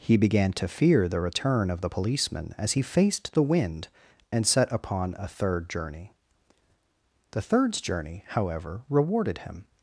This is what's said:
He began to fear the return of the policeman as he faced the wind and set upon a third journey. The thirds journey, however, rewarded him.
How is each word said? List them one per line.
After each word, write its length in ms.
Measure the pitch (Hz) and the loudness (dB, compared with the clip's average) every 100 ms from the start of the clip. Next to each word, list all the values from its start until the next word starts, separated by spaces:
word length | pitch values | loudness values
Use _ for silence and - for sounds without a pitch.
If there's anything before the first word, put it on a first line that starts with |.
He 140 | - 113 | 4 4
began 340 | 104 107 95 | 6 4 2
to 140 | - 95 | 0 -6
fear 400 | - 160 147 87 | 2 4 4 4
the 120 | 85 | 0
return 500 | 87 - 135 123 95 | -2 -2 0 0 0
of 120 | 87 | -2
the 80 | 90 | -4
policeman 680 | - 98 139 - - 76 - | -4 -2 -2 -4 -6 -10 -6
as 140 | 107 | -2
he 100 | 139 | -2
faced 520 | 127 - 202 - - | 0 2 2 0 -2
the 100 | 156 | 0
wind 460 | 143 175 92 80 - _ _ _ _ | 2 2 0 -6 -12 _ _ _ _
and 160 | 117 107 | -2 2
set 240 | 131 127 | 2 2
upon 420 | 117 - 95 90 90 | -2 -4 -2 -2 -6
a 80 | 98 | -12
third 420 | - 101 87 85 | -4 -2 -2 -4
journey. 440 | 85 80 78 98 _ _ _ _ _ _ _ _ _ _ _ _ | -8 -8 -10 -16 _ _ _ _ _ _ _ _ _ _ _ _
The 100 | 110 | -8
thirds 400 | - 233 262 208 | 2 2 2 -2
journey, 420 | - 90 78 87 - | -4 -4 -4 -12 -4
however, 540 | - 95 82 85 117 127 | -2 0 -4 -8 -12 0
rewarded 500 | 143 151 226 180 85 | 2 2 0 -2 -6
him. 260 | - 87 - _ | -10 -14 -16 _